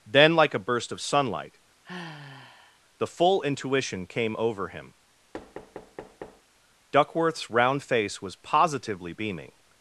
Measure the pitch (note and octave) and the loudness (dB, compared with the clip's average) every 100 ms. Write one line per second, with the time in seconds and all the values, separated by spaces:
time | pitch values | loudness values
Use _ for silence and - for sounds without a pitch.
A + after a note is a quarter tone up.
0 | - C3 D#3 E3 D3+ - G2 A#2+ - G2 | 4 8 8 8 4 2 -2 -4 -4 -8
1 | - D3 C3 E2 D2 _ _ _ - F3+ | -2 0 0 -4 -10 _ _ _ -16 -14
2 | E3 D3+ C#3 C3+ B2+ - - _ _ _ | -14 -16 -18 -18 -20 -20 -20 _ _ _
3 | A2+ - F3 G3 C#3+ C3+ C3+ C3+ - F#2+ | -8 2 2 4 0 -4 -2 -2 -2 -8
4 | F2+ B2 A2 G#2+ A2+ G2+ F2 E2 C2 _ | -8 -4 -4 -2 -4 -2 -10 -10 -18 _
5 | _ _ _ - - - - - - - | _ _ _ -16 -16 -20 -18 -20 -18 -18
6 | - _ - _ _ _ _ _ _ C#3 | -18 _ -20 _ _ _ _ _ _ 2
7 | D3 E3 E3 D#3+ - A2+ B2 C#3+ - B2 | 2 0 -2 -2 0 2 4 2 0 0
8 | G2+ - G2 - - D3+ E3+ C#3 - F#2+ | 0 -6 -12 -14 0 2 2 0 -8 -10
9 | F2 E2+ G#2+ E2+ C2 _ _ _ | -10 -8 -8 -8 -12 _ _ _